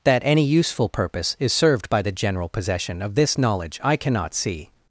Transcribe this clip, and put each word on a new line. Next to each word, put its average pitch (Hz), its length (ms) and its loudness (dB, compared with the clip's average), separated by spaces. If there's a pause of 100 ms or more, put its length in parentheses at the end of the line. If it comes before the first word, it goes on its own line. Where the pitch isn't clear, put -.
That 127 220 4
any 151 180 4
useful 143 460 2
purpose 87 500 -4
is 131 140 0
served 147 340 2
by 110 140 0
the 101 100 -2
general 92 380 -2
possession 92 540 -4
of 104 100 -6
this 143 240 2
knowledge 98 460 0
I 151 140 0
cannot 107 360 -2
see. 82 380 -6 (200)